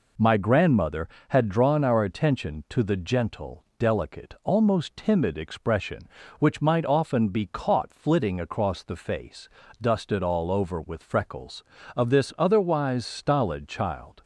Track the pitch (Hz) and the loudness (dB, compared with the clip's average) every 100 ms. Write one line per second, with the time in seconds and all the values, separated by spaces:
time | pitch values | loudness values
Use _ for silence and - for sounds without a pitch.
0 | _ - 113 110 95 135 180 113 80 78 | _ 2 4 4 4 4 6 4 2 -4
1 | 82 - _ 135 113 95 131 151 139 113 | -8 -12 _ 0 2 2 2 4 2 2
2 | 101 - 156 139 90 78 - - 101 95 | 0 0 0 0 -2 -8 -4 -2 0 -2
3 | 82 127 113 - 69 62 _ _ 113 107 | 0 0 0 -6 -12 -14 _ _ 0 2
4 | 78 - - - - 208 214 190 - - | -2 -8 -18 -10 -2 2 4 2 -2 -6
5 | - 208 107 76 78 - - 110 - - | 0 2 2 -2 -10 -6 0 0 -2 -12
6 | - - - - 151 - 147 165 147 147 | -16 -20 -20 0 0 2 0 0 0 0
7 | 160 123 110 101 101 - - 175 - _ | 0 0 0 0 -4 -6 0 0 -2 _
8 | 147 165 107 92 82 - 101 90 - - | 0 2 0 -4 -6 -2 -2 -2 -10 -10
9 | - 82 60 - - - - - 113 110 | -6 -6 -8 -20 -20 -20 -20 -4 -2 -2
10 | - 101 90 87 85 98 92 87 76 80 | -2 -2 0 -2 0 -2 -2 -6 -8 -12
11 | - 107 - 64 - - _ - - - | -4 -4 -4 -12 -14 -18 _ -20 -10 -4
12 | 120 139 131 - 175 214 175 151 139 123 | 2 2 2 0 2 2 2 0 0 -2
13 | 113 - - 143 104 73 73 - 98 65 | -6 -6 0 0 0 -4 -10 -4 -4 -4
14 | - - | -12 -20